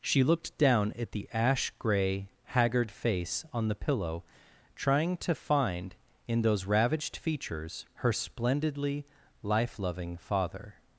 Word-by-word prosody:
She 135 - +4
looked 165 +5 +1
down 120 -8 +5
at 120 -1 -5
the 105 - -6
ash 125 +3 +2
gray, 100 -2 +1 0.2
haggard 120 -2 +2
face 95 - -1
on 115 -2 0
the 105 - 0
pillow, 90 - -2 0.5
trying 155 +6 +2
to 170 -2 0
find 95 -11 0 0.3
in 115 0 +1
those 105 -4 +2
ravaged 120 +10 +2
features 85 - -4
her - - +2
splendidly 145 +3 -1 0.4
life 110 +3 0
loving 90 -2 -4
father. 95 -1 -3
115 Hz, 130 wpm, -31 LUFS, 95-140 Hz, 0.5 s, down